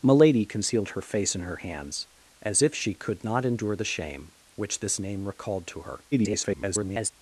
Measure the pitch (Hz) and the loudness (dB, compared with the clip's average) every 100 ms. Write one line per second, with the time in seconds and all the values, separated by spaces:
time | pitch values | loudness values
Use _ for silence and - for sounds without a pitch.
0 | 135 139 156 127 101 107 - 113 98 - | 8 10 8 8 2 -2 0 0 -2 -6
1 | - 107 98 92 87 85 92 76 71 - | -4 -2 0 -2 -6 -8 -8 -10 -8 -10
2 | - _ - _ 107 101 151 - 113 92 | -12 _ -20 _ -2 2 2 2 -4 -4
3 | - 98 110 120 127 120 104 104 107 - | -6 -4 -2 0 0 0 -2 -2 -4 -4
4 | 80 71 76 _ _ - 104 - 104 - | -6 -10 -16 _ _ -8 -6 -4 -4 -4
5 | 98 98 98 - - 95 85 - - 69 | -4 -6 -6 -8 -6 -6 -6 -14 -12 -14
6 | _ 135 101 - - - 98 104 95 98 | _ 2 2 2 -2 -2 -2 -2 -2 -4
7 | 110 _ | -4 _